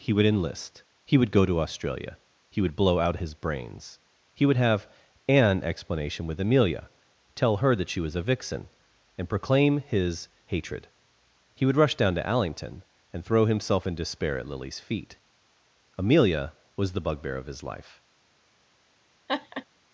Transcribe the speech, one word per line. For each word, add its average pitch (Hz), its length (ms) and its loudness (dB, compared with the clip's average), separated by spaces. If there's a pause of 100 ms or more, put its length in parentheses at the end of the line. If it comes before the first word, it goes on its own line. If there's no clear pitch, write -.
He 113 120 -2
would 104 120 6
enlist. 98 580 -2 (220)
He - 100 2
would 123 140 4
go 98 160 6
to 90 140 0
Australia. - 580 -6 (320)
He - 100 -6
would 87 160 0
blow 92 220 4
out 87 220 0
his 78 160 -8
brains. 62 640 -8 (340)
He 139 140 2
would 139 100 4
have 113 320 2 (380)
"an 113 360 6
explanation" 80 640 -4
with 80 140 -6
Amelia, 101 500 2 (460)
tell 110 220 0
her 127 180 2
that 92 120 -4
she - 120 -6
was 80 160 -4
a 87 80 -2
vixen, 95 440 -4 (480)
and 87 140 -8
proclaim 139 480 2
his 92 500 -2 (200)
hatred. - 400 -6 (680)
He 131 140 0
would 131 100 2
rush 151 160 4
down 95 220 2
to 80 120 -4
Allington 85 560 -4 (300)
and 87 100 -8
throw 110 220 4
himself 107 420 0
in 92 80 -4
despair 78 440 -4
at 62 80 -8
Lily's 69 340 -10
feet. - 380 -10 (800)
Amelia 92 560 2 (240)
was 98 160 -2
the 92 100 -6
bugbear 73 320 -6
of 65 100 -10
his 69 160 -12
life. - 400 -14 (1900)